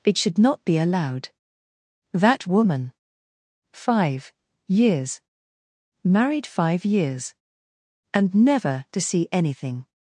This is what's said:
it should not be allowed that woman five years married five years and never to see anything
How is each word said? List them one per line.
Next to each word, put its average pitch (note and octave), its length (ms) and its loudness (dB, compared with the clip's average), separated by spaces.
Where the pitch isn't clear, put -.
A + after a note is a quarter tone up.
it G#3 140 2
should F#3 220 -2
not B3 260 2
be E3 140 0
allowed D#3+ 500 -4
that G#3 360 2
woman F3 440 0
five E3 640 -2
years F#3 540 0
married A#3+ 440 0
five F3 360 -2
years D3+ 520 -4
and G3+ 220 0
never G#3 600 2
to F#3+ 80 -4
see E3+ 280 -2
anything C#3 600 -4